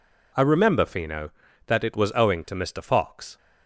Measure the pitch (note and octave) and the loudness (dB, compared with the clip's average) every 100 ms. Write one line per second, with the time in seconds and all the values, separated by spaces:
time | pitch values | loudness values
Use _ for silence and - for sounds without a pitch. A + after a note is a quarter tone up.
0 | _ _ _ - C#3 D#3 G#3+ C3 E2+ F#2 | _ _ _ 0 2 4 4 2 -2 -4
1 | D#2+ D#2 D2+ _ _ _ - A2+ A2 A2 | -8 -8 -10 _ _ _ -2 -2 -2 -2
2 | G#2 A#2+ A2 E2+ - F#2+ F2+ - - A#2+ | 0 2 2 0 -6 -8 -8 -10 -2 -2
3 | - - - - _ _ | -2 -14 -20 -20 _ _